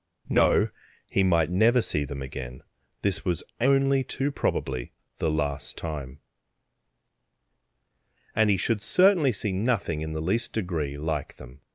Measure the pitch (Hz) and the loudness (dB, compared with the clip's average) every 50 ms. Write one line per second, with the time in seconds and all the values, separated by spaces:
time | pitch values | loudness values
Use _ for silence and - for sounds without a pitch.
0 | _ _ _ _ _ - 82 90 82 76 76 82 107 - _ _ - - _ _ | _ _ _ _ _ 0 2 2 4 4 4 2 0 0 _ _ -20 -20 _ _
1 | _ _ - 98 95 92 87 82 82 78 90 92 110 117 120 120 - - - 78 | _ _ 0 2 2 4 4 2 2 0 2 2 2 4 4 2 0 0 -2 -2
2 | 71 69 69 67 67 65 - 67 64 62 64 65 - _ _ _ _ _ _ _ | -2 -2 -4 -6 -6 -6 -6 -8 -8 -8 -10 -12 -16 _ _ _ _ _ _ _
3 | - 101 92 - - 92 87 - - _ _ _ 117 139 139 139 139 135 139 135 | -2 -2 -2 0 0 -2 -2 -2 -4 _ _ _ 2 2 2 2 2 0 0 0
4 | 131 - - - 131 143 135 - - 95 82 80 71 - 65 64 60 - _ _ | -2 -4 -4 -4 -4 -4 -2 0 0 0 0 0 -4 -4 -6 -6 -6 -8 _ _
5 | _ _ _ - 82 80 78 78 73 71 71 69 - - - - - 82 78 73 | _ _ _ -2 -2 0 0 0 0 -2 -4 -4 -6 -6 -6 -6 -6 -4 -4 -4
6 | 67 65 69 - _ _ _ _ _ _ _ _ _ _ _ _ _ _ _ _ | -6 -8 -12 -16 _ _ _ _ _ _ _ _ _ _ _ _ _ _ _ _
7 | _ _ _ _ _ _ _ _ _ _ _ _ _ _ _ _ _ _ _ _ | _ _ _ _ _ _ _ _ _ _ _ _ _ _ _ _ _ _ _ _
8 | _ _ _ _ _ _ _ 110 110 104 101 92 - - 117 104 - - - - | _ _ _ _ _ _ _ 0 2 2 2 2 2 0 0 0 2 2 4 6
9 | 185 196 202 180 151 135 110 - - 104 92 92 107 123 120 - - - 80 76 | 6 6 6 4 0 0 0 0 -2 -2 0 0 2 0 0 0 0 -4 -2 -2
10 | 78 78 78 78 80 87 104 120 - - - 113 95 87 90 78 73 69 69 71 | -2 -2 -2 -2 0 0 0 0 0 -2 -4 -4 -4 -2 -2 -2 -2 -2 -4 -4
11 | 76 80 78 73 73 - - - 71 62 64 64 _ _ | -2 -2 -2 -2 -4 -8 -14 -14 -14 -14 -14 -18 _ _